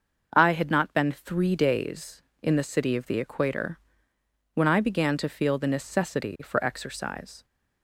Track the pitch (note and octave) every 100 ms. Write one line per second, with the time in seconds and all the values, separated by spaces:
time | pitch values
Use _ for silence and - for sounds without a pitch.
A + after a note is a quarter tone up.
0 | _ _ _ D3+ E3+ E3 D3+ D3+ D#3 D3+
1 | D3 C#3+ - F3 F3+ F3+ C#3+ A#2+ - -
2 | - - _ _ D#3 D3+ C#3 - C3+ B2
3 | - A2+ B2+ - C#3 - - E3 _ _
4 | _ _ _ _ _ - D#3 F3+ A3 F#3+
5 | D3+ D3 D3+ - C#3+ C#3 C#3 C#3 - -
6 | F#3 C#3+ A2 - - - B2+ - - -
7 | B1 G1+ - - _ _ _ _